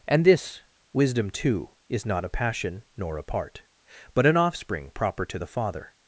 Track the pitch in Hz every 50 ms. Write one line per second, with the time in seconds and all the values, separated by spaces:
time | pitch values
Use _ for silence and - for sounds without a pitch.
0 | _ - 143 160 165 185 185 - - - - - - _ _ _ _ _ - 127
1 | 143 135 123 120 107 98 - - - 147 113 87 64 - _ _ _ _ 123 110
2 | - 110 98 87 90 90 - - 123 117 113 - - 92 85 104 - _ _ -
3 | 92 82 78 76 - - - 101 78 - _ - _ _ _ _ _ _ - -
4 | - - _ 123 127 147 160 170 170 175 - - - - 98 78 69 67 _ -
5 | 110 98 - - 92 - - 95 107 - - 123 113 104 85 76 69 - _ _
6 | _